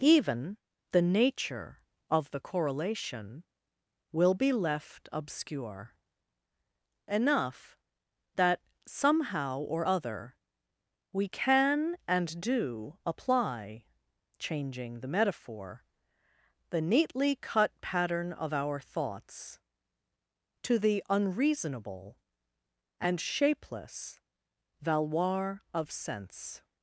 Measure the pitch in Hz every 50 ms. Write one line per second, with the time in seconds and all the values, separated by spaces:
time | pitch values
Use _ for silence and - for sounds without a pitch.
0 | 262 294 330 311 - 147 117 120 131 175 214 _ _ _ _ _ _ _ - 175
1 | 175 175 185 208 240 269 - - - - 135 110 82 - - _ _ _ _ _
2 | _ _ 160 160 147 - - 143 - - - 180 160 143 135 139 160 202 220 -
3 | - - - 117 104 98 113 156 - _ _ _ _ _ _ _ _ _ _ _
4 | _ _ - 160 175 180 190 196 269 277 269 226 180 160 151 151 - - - -
5 | _ - - 156 147 151 - - - - 156 139 123 110 98 95 104 110 _ _
6 | _ _ _ _ _ _ _ _ _ _ _ _ _ _ _ _ _ _ _ _
7 | _ - 202 214 240 277 294 233 135 127 - - - - - _ _ _ _ _
8 | _ _ _ _ _ _ _ - 180 180 175 - _ _ _ _ _ - - -
9 | - 285 311 320 285 220 190 160 139 135 131 135 147 - 151 165 170 170 190 175
10 | - 123 110 90 104 123 _ _ _ _ _ _ _ _ _ _ _ _ _ _
11 | _ _ - 196 202 190 - - - 262 269 269 269 277 294 294 302 330 339 -
12 | _ - 180 180 175 160 160 170 170 226 269 254 175 127 120 110 107 131 - _
13 | _ 175 160 - - - 254 254 226 147 123 113 104 98 107 117 _ _ _ _
14 | _ _ _ _ _ _ _ _ - - 160 147 139 135 127 127 123 117 120 117
15 | 123 131 151 196 226 214 - - - - 110 107 98 92 107 - _ _ _ _
16 | _ _ _ _ _ _ _ _ _ _ _ _ _ _ - 165 156 165 208 285
17 | 330 - - 262 277 285 277 _ - - - 226 208 - _ _ - - - 180
18 | 175 170 170 170 170 180 175 - 160 147 151 143 143 147 143 139 - _ - 165
19 | 147 117 98 98 _ - - - - - - _ _ _ _ _ _ _ _ _
20 | _ _ _ _ _ _ _ _ _ _ _ _ - - 240 220 202 214 208 202
21 | - - 196 202 202 190 175 208 277 302 302 - - 151 135 120 104 110 95 92
22 | 92 101 - _ _ _ _ _ _ _ _ _ _ _ _ _ _ _ _ _
23 | - 180 180 170 - - - - 285 294 294 _ - - 120 107 80 - - -
24 | - - - _ _ _ _ _ _ _ _ _ _ _ _ _ 147 165 156 156
25 | 156 151 151 165 180 185 185 190 190 196 196 196 _ _ - 165 156 - - -
26 | - - 127 104 101 98 - - - - - - _ _ _ _